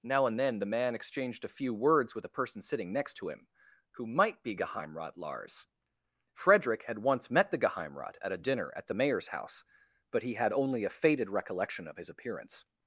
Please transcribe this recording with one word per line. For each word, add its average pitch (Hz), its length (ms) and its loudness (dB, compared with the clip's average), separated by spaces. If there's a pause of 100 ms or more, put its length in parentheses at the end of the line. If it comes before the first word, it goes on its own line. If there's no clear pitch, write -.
Now 135 220 4
and 113 140 2
then 127 200 2
the 98 60 0
man 117 300 0
exchanged 123 500 -6
a - 100 -12
few 127 180 -2
words 127 420 4
with 107 100 -6
a - 140 -8
person 120 220 -4
sitting 95 300 -4
next 139 240 -2
to 87 140 -6
him, - 180 -10 (440)
who 120 160 -8
might 175 340 2
be 110 140 -4
Geheimrat 80 640 -6
Lars. 71 500 -8 (680)
Frederick 180 520 4
had 110 160 -6
once 127 300 2
met 170 200 6
the 156 80 0
Geheimrat 78 640 -2
at 95 100 -2
a 92 60 -2
dinner 104 360 -2
at - 120 -10
the 113 80 -4
mayor's 117 380 2
house, - 340 -6 (480)
but 110 120 0
he 120 120 -4
had 113 180 2
only 135 300 2
a 95 60 0
faded 135 400 2
recollection 95 580 -2
of 76 100 -12
his 87 120 -10
appearance. - 560 -10 (200)